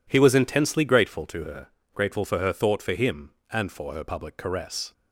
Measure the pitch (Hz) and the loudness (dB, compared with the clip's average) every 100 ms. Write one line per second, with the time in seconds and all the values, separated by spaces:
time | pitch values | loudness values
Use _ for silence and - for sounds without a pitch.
0 | _ 135 139 135 123 143 147 - 147 123 | _ 6 6 6 2 0 0 0 4 4
1 | 95 - 78 85 78 71 69 _ _ - | 4 -2 -8 -8 -8 -12 -16 _ _ -4
2 | 101 - 95 92 95 - 110 104 - 92 | -2 -2 -2 0 0 0 0 0 -2 -2
3 | 127 76 71 _ _ 110 95 - 73 76 | -2 -2 -12 _ _ -4 -4 -6 -10 -8
4 | 73 85 76 - 95 90 78 - - _ | -8 -8 -8 -10 -6 -6 -6 -10 -10 _
5 | _ | _